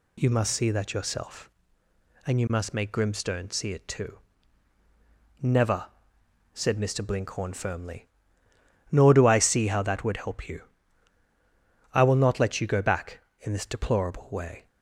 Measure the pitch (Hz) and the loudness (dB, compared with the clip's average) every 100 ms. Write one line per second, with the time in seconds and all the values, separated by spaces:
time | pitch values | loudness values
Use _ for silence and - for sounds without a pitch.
0 | _ - 131 117 104 - 117 104 95 104 | _ -2 2 2 0 0 0 0 -2 -6
1 | - - - - - _ _ _ _ _ | -6 -8 -10 -16 -20 _ _ _ _ _
2 | _ _ - 127 117 113 104 107 104 - | _ _ -2 0 2 0 -2 -4 -4 -2
3 | 107 101 - 90 95 - 110 85 - - | -2 -2 -6 -6 -6 -8 -6 -8 -10 -10
4 | 101 - _ _ _ _ _ _ _ _ | -10 -12 _ _ _ _ _ _ _ _
5 | _ _ _ _ 127 123 113 92 - _ | _ _ _ _ 2 4 4 0 -4 _
6 | _ _ _ _ _ - 127 104 104 - | _ _ _ _ _ -4 -2 -2 -4 -6
7 | 101 98 92 - 92 90 98 87 87 85 | -4 -6 -6 -8 -8 -6 -8 -8 -10 -14
8 | _ _ _ _ _ _ _ _ _ 143 | _ _ _ _ _ _ _ _ _ 6
9 | 139 135 123 110 - 123 107 104 98 98 | 8 8 8 6 2 0 0 0 -2 -2
10 | 110 98 - - - 80 - _ _ _ | -4 -4 -8 -10 -12 -14 -16 _ _ _
11 | _ _ _ _ _ _ _ _ _ 131 | _ _ _ _ _ _ _ _ _ 4
12 | 131 135 131 - 113 - 113 104 101 92 | 4 6 4 2 0 0 -2 0 2 0
13 | - - _ _ - 101 - - - 110 | -4 -20 _ _ -6 -6 -6 -8 -2 0
14 | 90 - - 95 85 78 _ _ | -2 -8 -10 -10 -10 -14 _ _